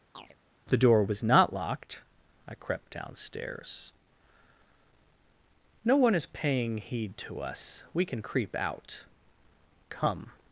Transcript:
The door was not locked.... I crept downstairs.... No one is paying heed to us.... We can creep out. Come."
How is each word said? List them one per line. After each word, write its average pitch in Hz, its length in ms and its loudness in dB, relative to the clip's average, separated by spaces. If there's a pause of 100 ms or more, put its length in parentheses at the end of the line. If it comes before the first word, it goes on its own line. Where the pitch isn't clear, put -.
(680)
The 123 100 4
door 113 260 8
was 101 200 -2
not 117 300 6
locked.... 95 480 -6 (460)
I 113 60 -12
crept - 380 -6
downstairs.... - 1000 -10 (1900)
No 240 120 6
one 247 180 6
is 170 120 0
paying 120 520 0
heed 110 400 -4
to - 220 -10
us.... - 440 -8 (100)
We 175 120 0
can 113 160 -6
creep - 360 -4
out. - 460 -6 (840)
Come." 98 380 -2 (240)